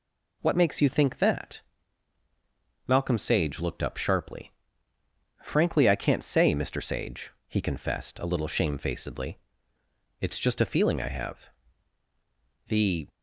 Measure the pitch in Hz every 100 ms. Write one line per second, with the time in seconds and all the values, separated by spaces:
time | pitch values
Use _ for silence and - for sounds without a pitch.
0 | _ _ _ _ - 175 170 - 143 -
1 | 139 - 208 - - - _ _ _ _
2 | _ _ _ _ _ _ _ _ - 131
3 | 139 117 - 113 78 - 85 - 69 -
4 | - 92 - 50 - _ _ _ _ _
5 | _ _ _ _ - 151 175 - 117 104
6 | - 120 - - 165 73 71 73 - 58
7 | 53 60 - _ _ 101 - 69 - -
8 | - - 87 78 78 - 80 71 73 62
9 | - 60 69 - _ _ _ _ _ _
10 | _ _ 92 - 127 - 113 156 190 76
11 | 60 67 52 - - _ _ _ _ _
12 | _ _ _ _ _ _ _ 110 104 85
13 | - _